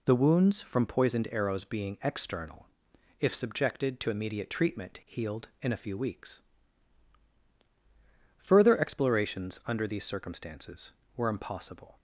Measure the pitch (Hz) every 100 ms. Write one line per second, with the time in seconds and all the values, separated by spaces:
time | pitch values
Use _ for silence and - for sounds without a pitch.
0 | - 123 139 170 190 196 - 127 117 -
1 | 127 117 110 113 101 98 - 107 101 101
2 | 143 - - 90 80 - - _ _ _
3 | _ _ 139 - 120 - 131 - 135 127
4 | - 104 110 107 98 - 170 113 92 -
5 | _ - 110 110 - _ 131 110 104 98
6 | 127 - - - _ _ _ _ _ _
7 | _ _ _ _ _ _ _ _ _ _
8 | _ _ _ _ - 190 208 233 147 -
9 | 131 110 104 - 92 - - 113 107 104
10 | - 98 - 82 82 80 - - - _
11 | _ - 117 104 - 95 - 85 - -